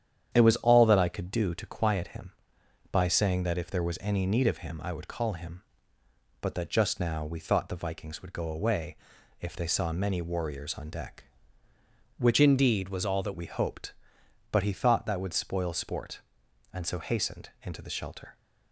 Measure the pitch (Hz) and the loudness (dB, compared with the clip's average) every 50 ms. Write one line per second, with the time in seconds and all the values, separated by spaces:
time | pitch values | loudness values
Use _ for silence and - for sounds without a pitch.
0 | _ _ _ _ _ _ _ 120 113 113 110 - - 120 120 120 117 110 107 95 | _ _ _ _ _ _ _ 6 8 8 6 6 4 6 8 8 8 8 8 6
1 | 90 87 - - 90 92 - 113 107 90 85 - - - - - 113 107 104 92 | 6 2 0 -4 -8 -2 0 0 0 0 -2 -4 -8 -12 -4 0 0 0 0 0
2 | 87 - - - - 90 _ _ _ _ _ _ _ _ _ _ _ _ - 95 | -4 -6 -10 -12 -14 -14 _ _ _ _ _ _ _ _ _ _ _ _ 2 2
3 | 90 87 - - 110 95 92 92 90 87 85 87 85 - - 90 85 85 85 - | 2 4 2 2 2 2 2 2 0 0 0 -2 -2 -2 -2 0 0 0 -2 -2
4 | 95 104 101 98 92 92 104 120 131 110 87 - - 73 80 78 76 87 87 80 | -2 0 0 2 2 2 2 4 2 2 0 0 -8 -8 -8 -6 -6 -6 -6 -6
5 | 76 - - - 117 113 95 80 85 82 87 90 _ _ _ _ _ _ _ _ | -8 -12 -4 -4 -2 -2 -2 -4 -8 -10 -10 -12 _ _ _ _ _ _ _ _
6 | _ _ _ _ _ _ _ _ - 95 - 90 87 - - 110 104 - - - | _ _ _ _ _ _ _ _ -6 -4 -2 -2 -4 0 2 2 2 2 0 -2
7 | 90 85 80 78 78 78 82 82 - - 104 90 82 - 92 85 - 82 82 - | -2 -2 0 -2 -4 -4 -6 -8 0 2 0 0 2 -2 -8 -6 -4 -6 -6 -6
8 | - 80 - - - 87 - - 82 80 80 78 92 117 107 87 80 80 - - | -10 -10 -10 -10 -12 -10 -6 -6 -4 -4 -4 -2 0 0 0 0 -4 -6 -12 -16
9 | _ - - - - _ _ _ - 87 - - 85 80 - - 92 82 80 87 | _ -20 -20 -20 -20 _ _ _ -8 -8 -6 -6 -4 -4 -2 -2 -2 -2 0 -2
10 | 98 101 98 87 85 82 87 85 80 78 71 67 73 76 - - 76 78 - 85 | -2 0 -2 -2 -2 -2 -2 -2 -2 -4 -6 -8 -8 -8 -8 -8 -8 -8 -8 -8
11 | 69 - - - - _ _ _ - - _ _ _ _ _ _ _ _ _ _ | -8 -10 -14 -20 -20 _ _ _ -20 -20 _ _ _ _ _ _ _ _ _ _
12 | _ _ _ - 123 120 117 - 147 143 139 127 135 123 113 98 95 92 95 92 | _ _ _ 2 2 4 6 8 6 6 8 6 4 4 4 2 -2 -2 -4 -2
13 | 95 101 95 98 92 101 98 82 85 - - - 107 78 - - - - - - | -2 0 0 0 -2 -2 -4 -6 -8 -6 -2 -2 -2 -2 -2 -8 -16 -16 -18 -20
14 | - - _ _ _ _ _ _ _ _ - 101 92 104 95 - - 123 120 120 | -20 -20 _ _ _ _ _ _ _ _ 0 2 2 2 -2 0 2 2 2 2
15 | - 117 101 90 95 92 - - - - 95 95 90 87 82 - - - 90 76 | 0 -4 -4 -2 -4 -4 -4 -6 -6 -2 -2 -2 -2 -2 -4 -6 -6 -4 -6 -6
16 | - - - - _ _ _ _ _ _ _ _ _ _ - 92 87 - - 85 | -6 -8 -16 -18 _ _ _ _ _ _ _ _ _ _ -8 -6 -4 -4 -4 -6
17 | - - 120 104 - - - - - - _ _ - 92 82 - 80 80 - - | -2 -2 -2 -2 -2 -4 -6 -12 -16 -18 _ _ -10 -10 -8 -8 -10 -10 -8 -8
18 | - 73 76 - - - - _ _ _ _ _ _ _ | -8 -8 -10 -12 -16 -18 -20 _ _ _ _ _ _ _